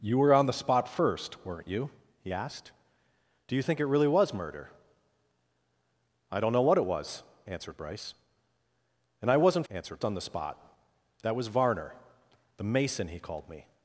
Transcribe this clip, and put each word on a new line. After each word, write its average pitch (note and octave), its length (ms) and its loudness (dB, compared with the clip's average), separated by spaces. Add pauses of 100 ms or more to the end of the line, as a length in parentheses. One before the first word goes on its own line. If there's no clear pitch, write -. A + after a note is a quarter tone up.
"You G#2+ 140 0
were C#3 160 8
on C#3 140 8
the B2 60 0
spot - 360 2
first, - 560 -2
weren't E2+ 220 -8
you?" A2+ 240 -4 (320)
he F#2 100 -6
asked: G2+ 400 -8 (760)
"Do B2+ 80 0
you C3+ 60 0
think D3+ 180 0
it D3 40 2
really D3 220 4
was F3 260 4
murder?" D2+ 380 -8 (1600)
"I F#2+ 80 -2
don't A2 140 0
know B2 80 4
what D#3+ 160 4
it A2+ 80 2
was," E2+ 380 -6 (220)
answered E2+ 300 -12
Bryce. D#2+ 380 -12 (1080)
"And G#2+ 80 0
I C3 60 4
wasn't E3+ 340 2
answered - 340 -10
on G#2 120 -2
the F2 60 -6
spot. D2+ 380 -8 (640)
That A2 140 -2
was B2 100 -6
Varner, A2 480 0 (640)
the G2 80 -6
mason B2 420 0
he E2+ 140 -12
called D#2+ 280 -12
me." D#2 180 -16 (180)